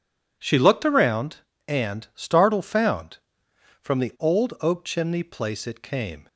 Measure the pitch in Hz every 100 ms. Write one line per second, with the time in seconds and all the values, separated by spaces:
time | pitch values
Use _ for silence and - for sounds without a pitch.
0 | _ _ _ _ - 135 151 220 311 285
1 | 135 110 143 - _ _ - 143 110 104
2 | - - - 170 202 208 - 214 226 92
3 | 78 - _ _ _ _ _ _ - 131
4 | 123 - 156 185 247 - 156 175 - 175
5 | 165 170 170 - 110 107 - 113 - 135
6 | 107 71 -